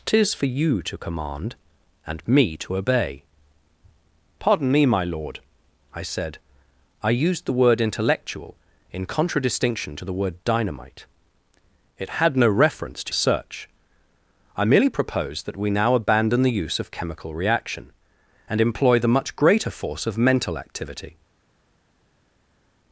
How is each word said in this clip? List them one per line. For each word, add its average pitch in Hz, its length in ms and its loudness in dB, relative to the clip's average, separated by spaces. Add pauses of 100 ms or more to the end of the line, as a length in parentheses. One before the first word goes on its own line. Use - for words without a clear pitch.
'Tis 220 280 2
for - 140 -2
you 131 340 0
to - 160 -8
command, 78 580 -6 (500)
and 80 220 -8
me 113 300 4
to - 180 -6
obey.' 95 480 -2 (1160)
'Pardon 160 320 2
me, 147 140 6
my 104 180 4
lord,' 78 380 -6 (520)
I 87 80 -8
said, 85 380 -8 (640)
'I 107 80 2
used 156 340 -2
the 135 80 -2
word 123 260 4
"intellectual" 113 800 -2 (340)
in 92 140 -6
contradistinction 123 880 -2
to - 100 -12
the 92 80 -4
word 92 300 -4
"dynamite". 90 640 -2 (920)
It - 220 -6
had 160 140 2
no 123 140 4
reference 104 560 0
to - 80 -8
search. - 560 -2 (880)
I 101 80 0
merely 180 260 6
propose 78 540 -4
that 98 120 -8
we 101 140 -2
now 104 240 2
abandon 113 480 2
the 131 100 4
use 90 280 -2
of - 120 -8
chemical 82 420 -8
reaction, 92 580 -2 (560)
and 110 120 -2
employ 120 400 4
the 113 80 2
much 127 280 0
greater 180 340 4
force - 360 -8
of 104 120 -4
mental 120 400 2
activity. - 600 -12 (1700)